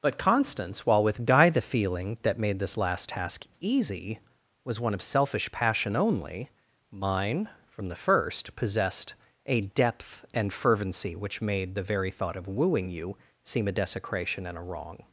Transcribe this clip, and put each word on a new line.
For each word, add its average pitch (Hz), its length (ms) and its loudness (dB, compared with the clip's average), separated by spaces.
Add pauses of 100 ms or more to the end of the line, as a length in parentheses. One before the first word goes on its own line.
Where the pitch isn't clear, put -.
But, 143 160 0
Constance, 196 680 2
while 107 180 6
with 107 220 2
Guy 139 260 8
the 139 100 2
feeling 98 600 0
that 101 160 2
made 104 180 0
this 95 180 -2
last 90 340 0
task - 360 -2 (140)
easy 113 600 -2 (440)
was 113 160 -4
one 113 160 0
of 95 60 -4
selfish - 500 0
passion 110 440 0
only, 113 540 -2 (420)
mine 98 580 0 (200)
from 95 200 -8
the 85 60 -6
first - 600 0
possessed 104 580 -2 (340)
a 120 160 0
depth - 680 -2
and 104 200 0
fervency 101 640 0
which 101 240 -6
made 98 340 -2
the 98 80 -2
very 95 280 0
thought 90 260 -4
of 92 100 -8
wooing 101 440 0
you 85 260 -6 (260)
seem 107 240 0
a 98 60 0
desecration 92 760 -2
and 85 100 -8
a 85 40 -10
wrong. 85 520 -10